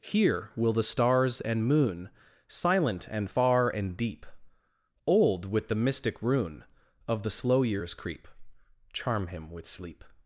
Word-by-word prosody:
Here 210 Hz, -2 st, +1 dB
will 115 Hz, 0 st, +1 dB
the 115 Hz, 0 st, +1 dB
stars 130 Hz, +2 st, +3 dB
and 115 Hz, 0 st, -2 dB
moon, 120 Hz, -, +1 dB, 0.4 s
Silent 170 Hz, -, +2 dB
and 105 Hz, -3 st, -5 dB
far 125 Hz, +3 st, +3 dB
and 95 Hz, -4 st, -5 dB
deep, 115 Hz, -1 st, -5 dB, 0.8 s
Old 95 Hz, +1 st, +3 dB
with 110 Hz, +2 st, -2 dB
the 110 Hz, -, -1 dB
mystic 130 Hz, +1 st, 0 dB
rune 115 Hz, -, -1 dB, 0.4 s
Of 110 Hz, -3 st, -2 dB
the 110 Hz, -, -3 dB
slow 125 Hz, +5 st, +3 dB
years 100 Hz, -7 st, -3 dB
creep, -, -, -11 dB, 0.6 s
Charm 105 Hz, -8 st, -3 dB
him 80 Hz, -3 st, -12 dB
with 85 Hz, -1 st, -13 dB
sleep. 85 Hz, -3 st, -4 dB
115 Hz, 145 wpm, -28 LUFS, 95-125 Hz, 0.8 s, stars